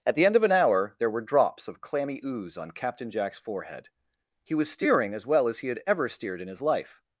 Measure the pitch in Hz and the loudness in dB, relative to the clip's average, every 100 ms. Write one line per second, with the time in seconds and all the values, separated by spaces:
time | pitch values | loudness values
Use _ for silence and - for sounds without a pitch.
0 | - 143 190 220 214 185 147 95 104 _ | 0 4 4 6 4 4 6 4 0 _
1 | 117 113 110 143 104 - - 90 - 147 | -2 -2 2 4 4 0 -12 -12 -6 -4
2 | 143 139 135 123 90 85 82 - 127 123 | -4 -6 -6 -6 -8 -10 -12 -6 -6 -6
3 | 117 104 98 - - 98 - 69 - _ | -6 -4 -4 -6 -8 -8 -8 -14 -16 _
4 | _ _ _ _ _ 156 151 - 196 190 | _ _ _ _ _ -2 0 0 2 2
5 | 104 104 120 151 120 113 131 117 185 190 | 0 -6 2 2 4 0 -4 -4 -2 0
6 | 123 - 104 90 92 92 147 120 - - | 0 -4 -6 -6 -8 -4 0 0 -4 -20
7 | _ _ | _ _